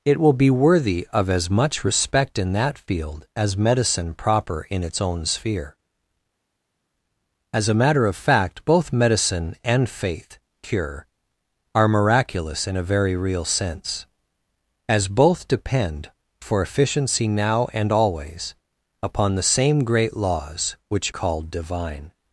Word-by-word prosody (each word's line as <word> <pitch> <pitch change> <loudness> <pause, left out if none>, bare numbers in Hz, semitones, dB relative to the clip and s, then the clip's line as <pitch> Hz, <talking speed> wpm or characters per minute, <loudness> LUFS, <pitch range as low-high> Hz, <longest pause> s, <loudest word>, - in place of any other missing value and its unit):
It 145 +2 +3
will 155 -2 +6
be 135 +1 +4
worthy 130 - +3
of 100 -3 +1
as 90 -2 0
much 120 - 0
respect 135 -4 +1
in 95 -2 -2
that 135 +8 0
field 80 - -8
as 105 -3 -1
medicine 105 -7 +1
proper 105 -4 -2
in 95 -2 -4
its 85 +3 -5
own 85 -4 -3
sphere. 100 +3 -3 1.8
As 110 -1 0
a 110 - +2
matter 130 +2 +4
of 100 -4 0
fact 95 +2 +1
both 155 -3 +3
medicine 100 -8 +2
and 120 0 +2
faith 95 -5 -8 0.2
cure - - -6 0.7
are 110 -1 +5
miraculous 105 -6 +1
in 95 -1 -4
a 90 - -3
very 100 0 0
real 90 -2 -3
sense, - - -2 0.8
as 105 -3 +2
both 165 - +3
depend 115 - -3 0.3
for - - -2
efficiency 135 -4 +1
now 110 +3 +1
and 105 -1 -2
always 85 -7 -1 0.5
upon 100 -2 -1
the 90 - +2
same 145 +2 +4
great 115 -2 +1
laws 90 -3 -3
which - - -2
called 80 -1 -5
divine. 85 -2 -8
105 Hz, 135 wpm, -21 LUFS, 90-120 Hz, 1.8 s, will